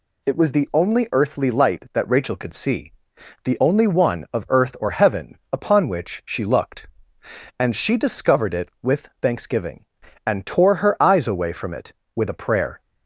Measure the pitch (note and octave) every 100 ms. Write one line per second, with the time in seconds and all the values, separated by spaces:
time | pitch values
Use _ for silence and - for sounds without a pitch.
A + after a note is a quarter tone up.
0 | _ _ - C#3 D#3+ C#3+ C#3+ D3+ F#3+ A3+
1 | A#3+ C3 C#3+ - C3+ A#2 B2+ F2 - A2+
2 | G2+ C3 B2+ G2 E2 - C#3+ G2 D2+ _
3 | _ _ - _ - B2+ C#3 G#3 A3+ F3
4 | D#3 F2 - A#2 - C3 B2+ - G#2+ -
5 | - G2+ C2 - _ - - G#3 D3 F2
6 | E2+ - - - G2+ A#2 - - - _
7 | - _ - - - _ B2+ G#2+ - A3+
8 | C4 - - C3+ G#2+ F2 F2+ _ A#2+ C#3+
9 | - _ B2+ A#2+ - A2+ E2+ - _ _
10 | - _ - G2 - - F#3 F#3 G3+ -
11 | D#3 F#3+ A#2+ F#2 E2+ E2 F#2 D2 - _
12 | _ - G#2 F2+ - G#2+ D2+ - _ _